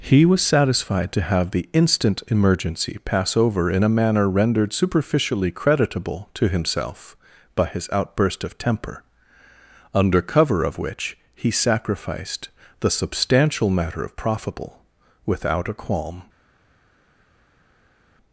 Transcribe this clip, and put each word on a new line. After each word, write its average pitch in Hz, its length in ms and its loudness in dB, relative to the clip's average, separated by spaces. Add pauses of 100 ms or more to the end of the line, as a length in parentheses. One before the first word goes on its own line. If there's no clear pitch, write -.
He 143 220 6
was 185 160 4
satisfied 123 720 0
to 101 80 0
have 90 300 0
the - 220 -2
instant 160 540 2
emergency 95 760 0
pass 95 320 -2
over 104 320 2
in 95 140 2
a 107 40 4
manner 110 400 2
rendered 107 460 2
superficially 139 760 0
creditable 110 840 -2
to 107 160 0
himself - 680 -4 (400)
by 90 120 2
his - 240 -8
outburst 98 520 -2
of 87 140 -10
temper, - 460 -4 (920)
under 95 280 4
cover 123 420 2
of 78 160 -4
which - 380 -8 (180)
he - 160 -2
sacrificed - 1000 -4 (300)
the - 100 0
substantial 127 800 0
matter 82 340 -2
of - 120 -10
profitable - 680 -6 (420)
without 87 440 -2
a 107 40 -8
qualm. 87 500 -6 (2000)